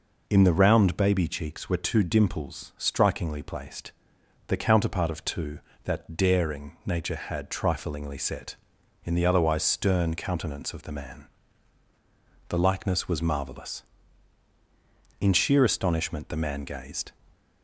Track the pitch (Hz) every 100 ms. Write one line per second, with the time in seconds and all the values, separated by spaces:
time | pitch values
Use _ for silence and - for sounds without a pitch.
0 | _ _ _ 98 95 82 98 113 98 82
1 | 101 95 85 - 78 - - 92 - 113
2 | 87 110 101 80 71 - - _ - -
3 | 104 - 82 76 - 73 69 - - _
4 | _ _ _ _ - 95 - 110 110 -
5 | 82 76 - - 76 73 _ _ - 82
6 | - 80 92 92 80 71 73 - - 85
7 | - 78 - 76 71 - 92 80 85 73
8 | 73 69 - 67 - - _ _ _ _
9 | - 85 87 92 80 78 - - 98 92
10 | 82 80 - 87 80 71 65 78 - 73
11 | 65 69 - _ _ _ _ _ _ _
12 | _ _ _ _ _ 87 92 95 - 90
13 | - 80 82 73 69 - - - _ _
14 | _ _ _ _ _ _ _ _ _ _
15 | _ _ 98 92 - 139 123 - 92 82
16 | - 76 - 78 78 71 71 69 69 -
17 | - _ _ _ _ _